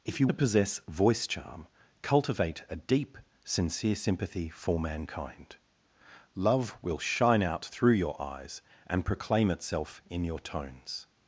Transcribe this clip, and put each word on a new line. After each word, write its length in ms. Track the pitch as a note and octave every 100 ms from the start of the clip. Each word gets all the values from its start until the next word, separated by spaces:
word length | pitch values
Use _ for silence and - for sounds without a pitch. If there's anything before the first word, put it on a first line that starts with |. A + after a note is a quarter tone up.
If 160 | - G2
you 80 |
to 80 | C3+
possess 480 | - C3+ G#2 G2 - -
voice 360 | D#2+ G#2 A2+
charm, 420 | - F2 - - D#2+ _ _ _
cultivate 640 | - C#3+ C#3 G#2+ E2+ - -
a 60 |
deep, 420 | E2+ - C3+ C#3 - - _
sincere 500 | - - E2+ - A2
sympathy 540 | G#2 - F#2 F#2 F#2 E2
for 280 | - - E2
mankind. 800 | D#2+ D#2 D#2 - D2 - - - _ _ _ _ - - _
Love 420 | - G2 C3 A#2 -
will 180 | F#2 D#2
shine 420 | - - A#2+ A2
out 240 | F2+ D#2+
through 280 | - - A#2+
your 280 | A2 E2 C#2+
eyes 400 | C#2 C#2 C#2 - _ _ -
and 180 | F#2
proclaim 440 | F#2 G#2 - G#2+ G#2
itself 520 | E2 - D#2+ D2+ - _
in 160 | F2
your 140 | E2+ D#2+
tones. 680 | - D#2+ C#2 C2 - - - _